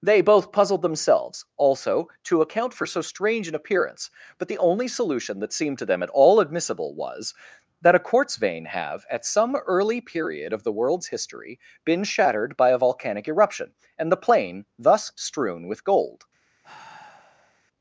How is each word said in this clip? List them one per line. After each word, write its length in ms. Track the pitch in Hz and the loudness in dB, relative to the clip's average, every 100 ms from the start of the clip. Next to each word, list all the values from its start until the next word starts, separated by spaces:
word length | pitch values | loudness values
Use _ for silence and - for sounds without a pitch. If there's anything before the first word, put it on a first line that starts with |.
They 180 | 175 208 | 4 4
both 300 | 180 208 - | 6 4 4
puzzled 300 | 202 196 190 | 0 2 2
themselves 640 | 165 156 - 92 60 - - - | -2 -2 2 2 2 -14 -18 0
also 500 | 143 131 117 110 165 _ | 2 2 0 -2 -4 _
to 180 | - 170 | -2 0
account 320 | 160 214 247 | 2 -2 -4
for 140 | - 127 | -6 -6
so 140 | 170 | -6
strange 460 | 156 - 208 226 170 | -8 -4 -2 -2 -6
an 60 | |
appearance; 560 | 156 - 185 78 - - - - _ | -10 -2 0 0 -6 -16 -16 -20 _
but 80 | 175 | -8
the 100 | 214 | 0
only 300 | 175 196 254 | 2 2 -4
solution 520 | - 214 127 - 98 | -4 -2 -2 -4 -8
that 120 | 104 | -6
seemed 240 | - 151 135 | -4 -4 -4
to 80 | |
them 160 | 104 90 | -2 -2
at 80 | 90 | 0
all 300 | 135 147 214 | 6 6 6
admissible 560 | 156 165 - 92 76 | 2 -4 -6 -6 -8
was, 400 | 73 67 62 - - - - _ _ | -8 -10 -10 -14 -16 -20 -20 _ _
that 120 | 170 | 4
a 60 | 175 | 4
quartz 360 | - 240 277 - | 2 0 0 -2
vein 280 | 104 82 | -4 -4
have, 400 | 80 92 76 90 - | -8 -8 -6 -10 -8
at 140 | 120 | -8
some 320 | - 208 240 269 | -2 -2 0 -4
early 440 | - 185 208 240 | -2 0 0 -4
period 520 | - 165 156 76 80 | -6 -8 -6 -8 -8
of 100 | 107 | -6
the 80 | 113 | -4
world's 380 | 104 123 175 - | -2 -2 -2 -6
history, 500 | 127 - - 57 123 - _ | -10 -10 -14 -18 -20 -20 _
been 180 | - 170 | -2 -2
shattered 540 | 202 - 170 107 113 - | -2 0 2 0 -4 2
by 140 | 127 | 2
a 80 | 127 | 4
volcanic 480 | 123 - 123 104 107 | 2 0 -6 -6 -4
eruption, 480 | 160 202 - - _ _ | 0 0 0 -12 _ _
and 160 | - 165 | -8 -2
the 60 | 180 | -2
plain 480 | - 220 95 92 - | 2 2 2 -10 -16
thus 360 | _ 127 208 - | _ 4 4 0
strewn 520 | - - - 110 85 85 | -12 -10 -4 -4 -4 -10
with 160 | 113 | -6
gold. 420 | - 190 69 58 _ _ _ _ _ - - - - - _ _ _ _ _ _ | 0 0 0 -10 _ _ _ _ _ -20 -20 -20 -20 -20 _ _ _ _ _ _